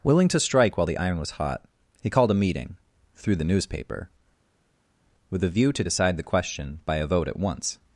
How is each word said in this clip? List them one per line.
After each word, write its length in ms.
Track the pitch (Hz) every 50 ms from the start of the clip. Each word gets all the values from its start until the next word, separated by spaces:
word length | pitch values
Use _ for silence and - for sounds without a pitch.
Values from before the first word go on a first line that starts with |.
| -
Willing 260 | 139 143 175 185 180
to 100 | - 160
strike 380 | - - - 131 120 101 -
while 100 | - 87
the 120 | 82 78
iron 220 | - 87 92 90 82
was 140 | 76 -
hot, 300 | - - 80 71 64 - - _ _ _ _ _ _ _
he 100 | - 110
called 200 | - 135 123 104
a 140 | 104 101 101
meeting, 320 | 92 82 67 60 - 90 _ _ _ _ _ _ _ _
through 180 | - - 107 101
the 100 | 82 78
newspaper, 680 | 80 98 98 - - - - - - - - - - _ _ _ _ _ _ _ _ _ _ _ _ _ _ _ _ _ _ _ _ _ _ _ _
with 120 | 95 90 98
a 60 | 90
view 240 | 85 110 127 143 139
to 100 | -
decide 360 | 92 85 - - 95 92 90
the 80 | 78 -
question 560 | - - 92 90 - - - 76 67 73 80 _
by 120 | - 78
a 100 | 78 78
vote 220 | 73 90 87 78 -
at 100 | - -
once. 400 | 95 98 78 - - - - _ _ _ _